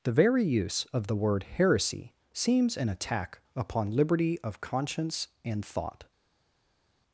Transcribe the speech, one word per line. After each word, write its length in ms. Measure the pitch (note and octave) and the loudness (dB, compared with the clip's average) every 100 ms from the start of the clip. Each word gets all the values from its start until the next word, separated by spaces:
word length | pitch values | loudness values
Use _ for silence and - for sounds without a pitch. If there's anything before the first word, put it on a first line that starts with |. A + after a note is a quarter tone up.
The 80 | - | 2
very 320 | A#2 G#3 B3+ | 4 6 4
use 440 | G3 A#2 F2 - - | 2 2 0 -4 -4
of 120 | B2+ | -4
the 100 | G2+ | -2
word 280 | G#2+ G#2+ G2+ - - | 0 2 0 -2 2
heresy 580 | F#3 A#2 - - - _ _ | 4 4 2 -6 -14 _ _
seems 420 | - - B3+ B3 | -4 0 2 2
an 140 | - A#2+ | 0 -2
attack 500 | F#2 - A2+ F#2+ - _ | -2 -2 -4 -4 -12 _
upon 400 | - A#2 A#2 G#2 | -6 -2 -2 0
liberty 440 | A#2 D3+ E3+ E3 E3+ | 0 2 2 0 -2
of 200 | A2+ - | -6 -8
conscience 680 | - B2+ C#3+ - D#3+ - - _ | -6 -4 -4 -4 -4 -6 -10 _
and 180 | A#2 G#2 | -6 -6
thought. 440 | - - D#2+ - - _ _ _ _ _ _ _ _ _ _ | -4 -6 -6 -12 -20 _ _ _ _ _ _ _ _ _ _